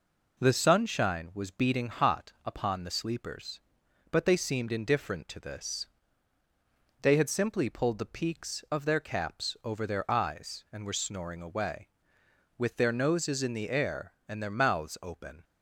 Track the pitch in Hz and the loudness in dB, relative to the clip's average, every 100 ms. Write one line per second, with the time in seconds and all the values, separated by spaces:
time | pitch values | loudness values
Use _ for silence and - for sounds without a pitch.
0 | _ _ _ _ 123 123 160 185 226 - | _ _ _ _ 4 6 6 6 4 2
1 | 104 85 82 98 98 - 127 127 120 - | 2 0 -6 -6 -6 0 2 2 -2 2
2 | 135 85 - _ - - 104 92 87 - | 4 4 -6 _ -12 -4 -2 -2 -4 -4
3 | 113 120 - - - - _ _ _ _ | -4 -4 -6 -10 -12 -16 _ _ _ _
4 | _ 160 - 180 - 131 117 113 107 143 | _ 2 4 2 2 -2 0 -2 2 0
5 | - 90 - 85 - - - - - _ | 0 -8 -8 -12 -10 -10 -8 -8 -10 _
6 | _ _ _ _ _ _ _ _ _ _ | _ _ _ _ _ _ _ _ _ _
7 | 139 147 147 - 202 - 117 - 123 107 | 4 6 4 2 0 0 -2 2 0 0
8 | 113 - 165 160 - - - 147 147 151 | -6 -4 -4 -4 -8 -10 -4 -2 0 0
9 | - 98 80 - - - 117 107 104 101 | 0 -2 -2 -4 -6 -4 -6 -4 -2 -2
10 | - 120 87 76 - - _ 107 101 98 | 2 2 0 -4 -12 -14 _ -10 -4 -4
11 | - 98 85 85 85 104 98 - - _ | -4 -6 -6 -8 -6 -4 -4 -6 -14 _
12 | _ _ _ _ _ - 120 - 120 120 | _ _ _ _ _ -4 -4 2 2 4
13 | 139 170 160 135 131 113 107 131 117 73 | 2 2 0 -2 -2 -2 -2 0 0 -2
14 | - _ - 107 104 104 135 90 78 - | -10 _ -10 -6 -4 2 2 2 -2 -10
15 | 90 82 73 78 _ _ | -10 -10 -12 -14 _ _